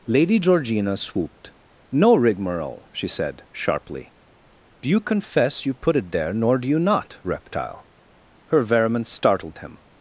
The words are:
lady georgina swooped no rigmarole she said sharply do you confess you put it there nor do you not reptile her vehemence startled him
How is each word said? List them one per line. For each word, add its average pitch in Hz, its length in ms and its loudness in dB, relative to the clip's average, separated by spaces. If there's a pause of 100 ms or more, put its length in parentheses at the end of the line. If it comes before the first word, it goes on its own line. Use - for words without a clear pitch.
lady 165 320 2
georgina 113 580 2
swooped - 540 -6 (400)
no 208 240 6
rigmarole 90 760 -2
she - 160 -6
said 73 440 -6
sharply - 640 -6 (680)
do 127 80 -4
you 202 100 2
confess 190 640 -2
you 135 120 -2
put 165 200 0
it 95 160 -2
there 85 220 -2
nor 113 240 2
do 123 100 -4
you 151 120 0
not 175 460 -2
reptile 73 600 -8 (600)
her 156 140 4
vehemence 113 480 2
startled 90 500 0
him 78 200 -16 (220)